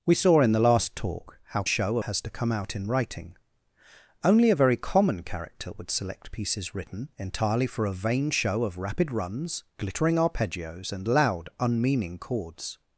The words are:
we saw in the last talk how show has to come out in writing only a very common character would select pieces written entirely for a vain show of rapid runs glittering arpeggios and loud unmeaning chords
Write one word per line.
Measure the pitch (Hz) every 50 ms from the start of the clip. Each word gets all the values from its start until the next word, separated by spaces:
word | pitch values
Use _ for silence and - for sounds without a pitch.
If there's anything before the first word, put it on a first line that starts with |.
| _
we | 170 175
saw | - - 190 165 156
in | 131 110
the | 110 110
last | 117 120 120 117 - - -
talk | - - 95 80 82 - - - _ - -
how | - 107 95
show | - - - 101 98 113 120
has | 104 - 101 -
to | - 110
come | - - 117 113
out | 113 107 95 - -
in | 104 98 104
writing | 123 131 123 - - - 82 85 87 _ _ _ _ _ _ _ _ _ _ - - - _ _ _ _ -
only | 170 214 226 233 233
a | 196
very | 139 139 127 123
common | - - - - 185 208 175 107 87
character | - - - 85 82 - _ _ - 92 -
would | - 90 -
select | - - 104 92 - _ - -
pieces | - - 104 - - 104 92 - -
written | 98 85 - - 98 131 - _
entirely | - 98 92 - - 110 104 110 120 131
for | 123 - - 110
a | 101
vain | 95 92 95 113 123 131 143 147
show | - - - 101 95 113 120
of | 101 85
rapid | 90 92 101 - - 175 147
runs | 123 110 90 87 101 127 165 170 - - _ _ _
glittering | - - 92 - - 156 165 165
arpeggios | 165 165 165 - - 117 90 - 87 82 80 85 90 95 -
and | 101 92 95
loud | 110 123 147 147 120 95 85 80 - _ -
unmeaning | 127 120 120 117 117 131 139 127 98 85 87 87
chords | - - 127 113 87 82 80 - - - - _ _ _ _